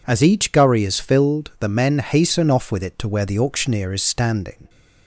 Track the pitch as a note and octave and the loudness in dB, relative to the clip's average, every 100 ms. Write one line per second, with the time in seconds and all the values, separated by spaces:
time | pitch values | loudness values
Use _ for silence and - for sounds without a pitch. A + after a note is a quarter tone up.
0 | - A#2 D#3 G#3 - D3 C#3 A#2 G2+ - | -2 2 4 2 2 4 4 4 0 -4
1 | - C3+ C#3+ D3+ D3+ - G#2+ G#2+ C3 D3 | 0 2 2 -2 -8 -6 -4 0 0 -2
2 | - D3 E3+ - D#3+ B2+ - G2 F#2 - | 0 0 2 0 2 2 0 -6 -6 -8
3 | G#2+ G#2 G2 G2+ C#3 - - A2 F#2 F#2+ | -4 -2 -2 -2 -2 -2 -4 -2 -4 -4
4 | - - A#2 A2 F#2 - - _ _ _ | -4 -2 -2 -2 -6 -14 -20 _ _ _